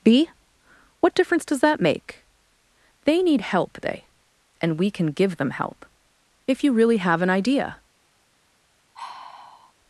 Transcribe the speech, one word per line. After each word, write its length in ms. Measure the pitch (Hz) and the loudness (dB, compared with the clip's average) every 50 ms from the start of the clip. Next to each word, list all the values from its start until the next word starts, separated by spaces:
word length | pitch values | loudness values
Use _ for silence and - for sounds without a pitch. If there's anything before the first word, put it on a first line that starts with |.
| _ | _
B: 280 | 220 233 262 330 - _ _ _ _ _ _ _ _ - _ _ _ _ _ | 6 6 6 2 0 _ _ _ _ _ _ _ _ -20 _ _ _ _ _
What 140 | - 359 _ | 0 2 _
difference 320 | - 359 - 349 320 - | 2 0 0 0 -4 -2
does 140 | - 302 254 | -4 -2 2
that 200 | - 302 302 - | 2 2 2 2
make? 460 | 175 156 - - _ - - - _ _ _ _ _ _ _ _ _ _ _ _ _ _ _ _ _ | 2 0 0 0 _ -16 -20 -20 _ _ _ _ _ _ _ _ _ _ _ _ _ _ _ _ _
They 160 | 285 311 359 | 0 0 2
need 200 | 370 349 294 226 | 2 2 2 0
help, 360 | 185 - - 180 151 - _ - | 0 -2 -2 -2 -2 -2 _ -8
they? 240 | - - - - _ _ _ _ _ _ _ _ _ _ _ _ | -8 -8 -8 -8 _ _ _ _ _ _ _ _ _ _ _ _
And 180 | - 170 160 156 | -4 -4 -2 -2
we 120 | 185 208 | -2 -2
can 220 | - - 175 156 | -2 -2 -4 -4
give 240 | 143 - 185 196 170 | 0 -2 -2 -2 -2
them 140 | - - - | -4 -6 -6
help. 360 | - - - - - _ - _ _ _ _ _ _ _ _ _ _ _ _ - | -4 -6 -8 -8 -8 _ -20 _ _ _ _ _ _ _ _ _ _ _ _ -4
If 160 | 262 - - | -4 0 0
you 80 | 285 | 0
really 240 | 247 220 226 233 233 | 2 2 2 2 2
have 260 | 208 180 185 165 165 | 0 2 0 0 2
an 80 | 180 185 | 0 0
idea? 500 | 185 196 190 240 277 262 - - - - _ _ _ _ _ _ _ _ _ _ _ _ _ _ _ _ _ _ _ _ _ _ _ - - - - - - - - - - - - - _ _ _ _ _ | 0 0 0 -2 -2 -2 -4 -6 -12 -16 _ _ _ _ _ _ _ _ _ _ _ _ _ _ _ _ _ _ _ _ _ _ _ -18 -18 -18 -18 -20 -20 -20 -20 -20 -20 -20 -20 -20 _ _ _ _ _